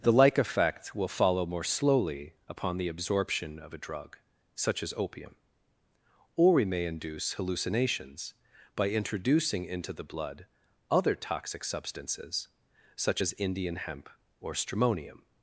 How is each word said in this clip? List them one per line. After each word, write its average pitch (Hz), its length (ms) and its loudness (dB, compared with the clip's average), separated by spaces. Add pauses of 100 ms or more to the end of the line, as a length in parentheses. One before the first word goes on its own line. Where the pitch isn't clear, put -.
The 120 80 6
like 135 280 8
effect - 560 0
will 98 120 0
follow 92 380 4
more 85 180 -4
slowly 87 720 0 (140)
upon 90 300 -4
the 90 100 -2
absorption 85 720 -2
of 76 120 -14
a 80 60 -12
drug, 76 400 -10 (380)
such - 260 -2
as - 160 -6
opium; 82 380 -6 (1000)
or 180 180 8
we 131 120 6
may 90 200 0
induce 80 480 -6
hallucinations 92 1000 -2 (420)
by 101 140 2
introducing 107 760 0
into 90 280 -4
the 80 100 -8
blood 76 440 -8 (420)
other 160 240 2
toxic - 500 -6
substances, 78 840 -8 (480)
such - 260 0
as 92 200 0
Indian 92 360 -2
hemp 76 340 -8 (300)
or 85 140 -8
stramonium. 101 720 -2 (200)